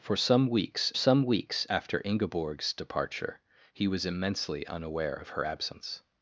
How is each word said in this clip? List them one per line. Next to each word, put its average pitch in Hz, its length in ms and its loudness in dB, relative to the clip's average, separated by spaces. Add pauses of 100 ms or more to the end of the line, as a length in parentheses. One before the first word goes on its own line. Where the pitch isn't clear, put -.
For - 140 0
some 127 340 6
weeks - 440 0
some 135 320 6
weeks - 440 0
after - 340 0
Ingeborg's 85 720 -2
departure - 640 -4 (360)
he 101 120 0
was 92 200 0
immensely 87 580 -2
unaware 80 480 -4
of - 240 -10
her 76 80 -2
absence. - 580 -8 (180)